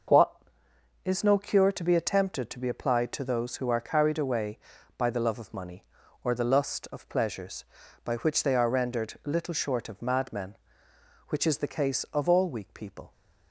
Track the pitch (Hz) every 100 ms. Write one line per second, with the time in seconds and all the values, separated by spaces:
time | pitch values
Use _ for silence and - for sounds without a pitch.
0 | - 143 170 - _ _ _ _ _ _
1 | - 185 208 202 - 196 190 196 170 175
2 | - 196 196 - 117 123 123 120 139 123
3 | 123 - 131 120 120 - 127 117 - 151
4 | 151 156 135 120 107 107 - - _ -
5 | 120 117 117 113 110 101 90 90 _ _
6 | _ _ 123 120 120 135 139 - - 131
7 | - 135 110 - 92 - - - - -
8 | - 117 156 - 147 127 120 127 123 113
9 | 110 - - 165 - 160 - 123 - 101
10 | 120 131 131 104 95 101 _ _ _ _
11 | _ _ _ 151 165 143 139 - 139 131
12 | - 147 147 180 185 123 98 - 98 -
13 | - _ _ _ _